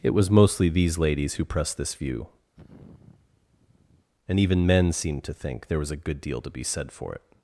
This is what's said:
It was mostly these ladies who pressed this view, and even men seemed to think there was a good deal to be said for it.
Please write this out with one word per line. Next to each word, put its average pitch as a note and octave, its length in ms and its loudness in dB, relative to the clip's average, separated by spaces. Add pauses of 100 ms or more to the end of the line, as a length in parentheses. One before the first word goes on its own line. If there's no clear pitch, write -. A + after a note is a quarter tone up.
It - 80 2
was F#2+ 200 2
mostly G#2 380 6
these E2+ 280 0
ladies D2 380 -2
who E2 100 -2
pressed - 320 -4
this C#2 160 -6
view, B1+ 340 -8 (2000)
and F#2+ 100 2
even F2+ 280 4
men F2+ 260 6
seemed D2 300 -6
to - 100 -10
think - 340 -10
there D#2+ 120 -2
was D2 120 -4
a D2+ 60 -6
good D2 240 -6
deal B1+ 200 -6
to C2+ 100 -12
be B1+ 120 -12
said C#2 280 -8
for G1+ 240 -12
it. - 60 -16 (220)